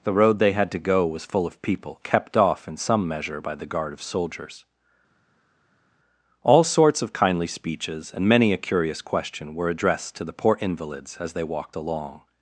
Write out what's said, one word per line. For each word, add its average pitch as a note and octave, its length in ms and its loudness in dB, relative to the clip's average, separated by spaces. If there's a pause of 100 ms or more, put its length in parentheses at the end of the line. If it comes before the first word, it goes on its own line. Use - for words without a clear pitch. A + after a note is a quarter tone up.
The G#2 100 0
road G#2+ 260 6
they G2+ 140 6
had G2 180 0
to F2+ 80 -4
go F#2 260 2
was D#2+ 220 -6
full F#2 180 0
of - 160 -10
people, E2 400 -6
kept - 340 -2
off F#2+ 320 2
in D#2+ 80 -10
some G#2 320 -2
measure D#2 320 -6
by D2+ 180 -8
the D2+ 100 -12
guard D#2 260 -6
of D2 100 -16
soldiers. - 640 -8 (1800)
All D3 200 8
sorts D#3 380 4
of A2+ 100 -6
kindly F2 360 2
speeches, D#2+ 680 -8
and F#2+ 160 0
many A#2 240 6
a F2+ 40 0
curious E2 440 -2
question, D#2+ 540 -6
were E2+ 140 -2
addressed E2+ 460 -2
to - 100 -10
the D#2+ 80 -10
poor A2 280 2
invalids D#2 580 -6
as E2+ 140 -6
they E2+ 100 -4
walked D#2 340 -8
along. D#2 480 -6 (180)